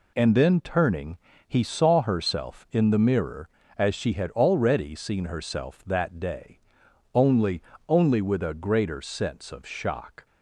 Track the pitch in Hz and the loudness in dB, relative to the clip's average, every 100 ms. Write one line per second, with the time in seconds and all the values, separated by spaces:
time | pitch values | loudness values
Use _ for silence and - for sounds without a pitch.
0 | _ - 117 110 160 180 - 170 156 80 | _ 2 4 6 4 2 0 2 2 0
1 | 76 85 _ _ _ 127 110 - 160 170 | -6 -14 _ _ _ -2 -2 2 4 4
2 | 110 90 - 73 64 - _ 113 107 107 | 2 -2 -2 -6 -8 -14 _ 0 2 4
3 | 113 127 78 65 - _ _ - 101 - | 4 2 -2 -8 -16 _ _ -2 -2 0
4 | 123 98 87 - 143 185 117 139 73 76 | -4 -2 -4 0 2 4 2 0 -2 -10
5 | - 98 85 82 - 73 65 - - 92 | -6 -6 -4 -8 -8 -8 -10 -14 -4 -4
6 | 87 87 90 71 - - _ _ _ _ | -4 -6 -8 -8 -14 -20 _ _ _ _
7 | _ 123 139 123 104 90 - - - 165 | _ 2 4 4 0 -4 -10 -20 0 2
8 | 170 117 98 95 85 80 90 110 95 71 | 4 2 0 -2 -2 -6 0 0 0 -6
9 | - - 92 71 - - - - 101 73 | -12 -6 -6 -6 -16 -16 -14 -8 -6 -6
10 | - - _ _ | -12 -20 _ _